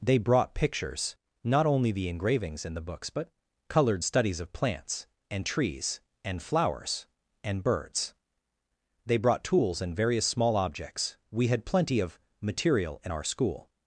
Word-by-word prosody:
They 130 +1 +5
brought 125 +2 +4
pictures, - - -1 0.3
not 140 +6 +4
only 135 -6 +4
the 95 -3 -3
engravings 85 - -1
in 80 - -7
the 85 - -6
books 85 +2 -8
but - - -5 0.4
colored 115 - +4
studies 105 -5 +2
of 90 0 -9
plants 85 - -2 0.2
and 95 -2 -4
trees 65 - -1 0.2
and 90 -3 -5
flowers - - 0 0.4
and 100 -2 -3
birds. - - 0 0.9
They 115 0 +4
brought 120 +1 +3
tools 95 - +2
and 85 -3 -4
various 115 0 +3
small 115 -2 +3
objects 90 -6 -2
we 120 +3 +2
had 120 -3 +1
plenty 160 - +3
of 90 -5 -4 0.2
"material" - - +1
in - - -6
our - - -4
school. - - -1
110 Hz, 155 wpm, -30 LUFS, 90-125 Hz, 0.9 s, They